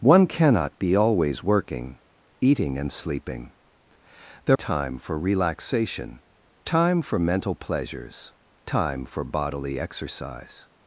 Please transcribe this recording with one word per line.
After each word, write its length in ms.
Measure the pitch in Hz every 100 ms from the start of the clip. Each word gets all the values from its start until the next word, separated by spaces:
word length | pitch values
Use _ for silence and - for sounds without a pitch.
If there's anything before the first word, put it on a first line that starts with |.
One 240 | 113 185
cannot 540 | 180 - 156 104 71 _
be 160 | 90
always 480 | 98 110 101 76 64
working, 560 | 90 104 - 64 64 67 _ _ _ _
eating 340 | 131 135 76
and 160 | 67 71
sleeping. 600 | - 82 71 - 62 62 _ _ _ _ _ _ - - -
There 120 | -
time 460 | 135 - 78 67 65
for 180 | - 78
relaxation, 1080 | 90 95 87 78 - 120 113 - 58 60 _ _ _ _ -
time 380 | 165 170 175
for 160 | - 98
mental 340 | 85 92 98
pleasures, 760 | 87 - 80 65 67 60 - - _ _ _
time 400 | - 123 78 67
for 200 | 65 -
bodily 540 | 64 78 73 71 69 65
exercise. 880 | 85 - 73 - 65 60 - - - _